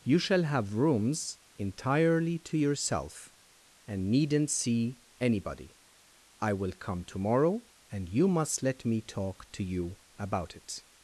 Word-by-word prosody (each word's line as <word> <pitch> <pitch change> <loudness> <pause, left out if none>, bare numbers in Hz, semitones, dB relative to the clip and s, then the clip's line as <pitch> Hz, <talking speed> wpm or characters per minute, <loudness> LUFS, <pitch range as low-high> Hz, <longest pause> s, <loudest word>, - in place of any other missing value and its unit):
You - - +5
shall 185 0 +4
have 125 -10 -1
rooms 140 +2 +2 0.2
entirely 165 - +2
to 160 - -4
yourself, 145 -1 -1 0.5
and 95 -1 -4
needn't 150 +4 +3
see 120 -2 +1 0.2
anybody. 115 -6 -1 0.6
I 105 -1 +1
will 95 -1 -3
come 90 -1 -7
tomorrow, 130 - +2 0.3
and 95 -4 -7
you 130 - +4
must 155 -6 +2
let 130 -1 -1
me 115 -1 +1
talk 95 -4 -8
to 105 - -5
you 90 0 -5 0.2
about 100 -4 -4
it." - - -10
120 Hz, 135 wpm, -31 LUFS, 100-150 Hz, 0.6 s, You